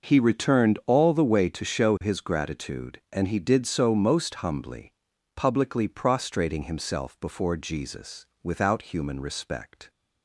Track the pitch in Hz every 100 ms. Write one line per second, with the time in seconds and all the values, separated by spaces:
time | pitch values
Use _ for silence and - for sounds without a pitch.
0 | - 143 117 110 - 131 113 104 - 131
1 | 165 156 135 107 90 - 107 - 110 104
2 | 104 95 - 82 76 - - 65 62 -
3 | _ 98 95 107 85 131 123 - 120 107
4 | 101 165 - - 90 73 62 60 50 _
5 | _ _ _ - 135 127 135 123 104 -
6 | 127 127 - - 82 78 73 80 - 80
7 | 65 _ 82 - 90 85 - 80 67 -
8 | - - _ _ 87 82 98 110 - 82
9 | 73 69 71 - - 64 - _ - _
10 | _ _